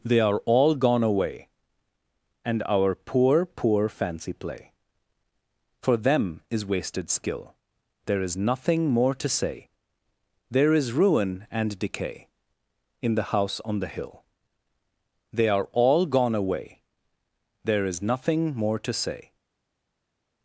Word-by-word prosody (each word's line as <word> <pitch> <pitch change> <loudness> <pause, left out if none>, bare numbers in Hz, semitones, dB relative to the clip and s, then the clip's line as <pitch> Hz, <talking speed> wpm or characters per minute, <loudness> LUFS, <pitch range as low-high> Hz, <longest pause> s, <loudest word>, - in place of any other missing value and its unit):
They 120 -1 +4
are 105 -2 +3
all 135 +7 +6
gone 120 -3 +3
away. 105 -3 -1 0.9
And 115 -2 -1
our 95 -2 +2
poor 130 - +3
poor 110 - +1
fancy 85 -6 -6
play - - -11 1.1
For 125 - +3
them 110 - +1
is 110 -3 -3
wasted 95 -3 -3
skill: - - -3 0.5
There 100 -2 0
is 90 -2 -3
nothing 130 - 0
more 125 +1 +3
to - - -4
say. - - -2 0.8
There 145 +5 +4
is 135 -5 +1
ruin 105 - +2
and 110 -2 -2
decay - - -6 0.7
In 115 - 0
the 110 -2 -1
House 100 -2 -1
on 105 -1 -3
the 95 -3 -4
Hill - - -10 1.1
They 115 0 +2
are 100 -1 +1
all 135 +9 +4
gone 130 -4 +2
away, 100 -3 -3 0.8
There 105 -3 +1
is 90 -2 -4
nothing 150 +8 0
more 110 -1 -1
to 120 +2 -4
say. 115 - -4
115 Hz, 130 wpm, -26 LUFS, 100-130 Hz, 1.1 s, all